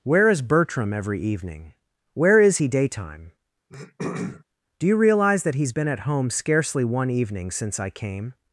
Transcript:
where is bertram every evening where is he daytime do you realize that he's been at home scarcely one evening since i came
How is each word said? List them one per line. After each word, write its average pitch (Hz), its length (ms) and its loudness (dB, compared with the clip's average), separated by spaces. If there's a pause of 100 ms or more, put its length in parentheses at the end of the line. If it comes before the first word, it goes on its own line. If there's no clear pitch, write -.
where 185 260 4
is 180 120 2
bertram 127 520 0
every 104 280 -4
evening 87 540 -6 (400)
where 190 240 6
is 202 180 6
he 143 140 0
daytime 85 640 -4 (1400)
do 160 100 -2
you 214 100 2
realize 208 460 4
that 147 120 -2
he's 139 160 -2
been 151 180 -4
at 135 120 -4
home 131 320 -2
scarcely 143 520 0
one 127 280 -2
evening 104 400 -4
since 104 280 -6
i 95 120 -6
came 107 420 -10 (200)